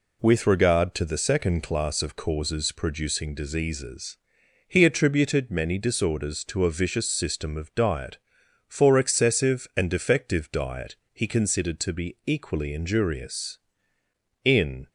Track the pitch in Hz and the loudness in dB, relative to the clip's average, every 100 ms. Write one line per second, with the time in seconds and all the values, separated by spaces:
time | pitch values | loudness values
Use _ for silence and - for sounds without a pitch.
0 | _ _ 113 120 - 92 90 85 90 - | _ _ 4 4 4 4 6 4 2 -2
1 | 80 76 - 147 98 85 - 78 76 - | -4 -2 0 0 0 -2 -2 -2 -2 -4
2 | 76 - - 76 76 78 76 - 82 76 | -6 -6 -4 -2 -4 -4 -6 -4 -6 -4
3 | 76 - 76 71 71 80 80 71 62 - | -6 -4 -6 -6 -6 -4 -4 -6 -10 -14
4 | - - _ _ _ _ _ 185 165 - | -16 -18 _ _ _ _ _ 4 4 4
5 | 147 143 143 143 127 87 82 95 117 - | 2 2 2 0 0 -2 0 0 -2 0
6 | 90 76 73 76 - 95 87 80 90 117 | 0 0 -4 -8 -6 0 0 2 -2 0
7 | - - 80 - 80 78 76 - 113 76 | -4 -4 -4 -6 -6 -8 -6 -2 0 0
8 | 64 - _ _ _ _ _ - 143 131 | -8 -16 _ _ _ _ _ 4 6 6
9 | 131 - 117 - 131 127 - - 90 90 | 4 2 2 2 0 -2 -4 -2 0 -2
10 | - 131 - 87 76 80 65 64 62 - | 0 0 2 -4 -2 -4 -4 -6 -12 -16
11 | _ - 110 117 104 - 85 80 - 82 | _ -6 -2 0 0 0 -2 -4 -6 -4
12 | 87 - - 151 - 80 73 73 82 110 | -8 -6 -4 -4 -2 -4 -4 -4 -2 0
13 | 92 69 64 - - - _ _ _ _ | 0 -2 -8 -10 -10 -14 _ _ _ _
14 | _ _ _ _ - 127 76 65 69 | _ _ _ _ 4 4 2 -4 -14